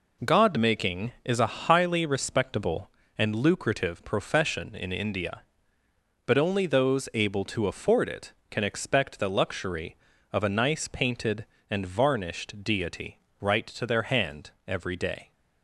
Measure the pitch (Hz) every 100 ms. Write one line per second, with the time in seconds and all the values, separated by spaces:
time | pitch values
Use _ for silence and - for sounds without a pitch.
0 | _ _ 120 175 220 151 113 110 95 90
1 | 113 - - 120 113 - - 165 180 170
2 | 160 135 - 135 - 107 98 80 - _
3 | _ - 107 107 147 180 - 104 87 85
4 | - 107 - 151 156 - 95 95 92 92
5 | 107 95 82 - _ _ _ _ _ _
6 | _ _ - 139 165 196 180 135 131 135
7 | - 110 104 101 95 - 98 - - 233
8 | 90 55 - _ _ - 101 - - 135
9 | 135 - 101 101 160 - 98 85 85 _
10 | _ _ _ 101 101 101 131 156 - -
11 | 127 120 113 107 - _ _ 101 92 92
12 | 139 127 85 - - 107 98 104 85 -
13 | 82 _ _ _ 101 107 - - 120 117
14 | - 131 85 76 - _ - 95 90 90
15 | 90 - - _ _ _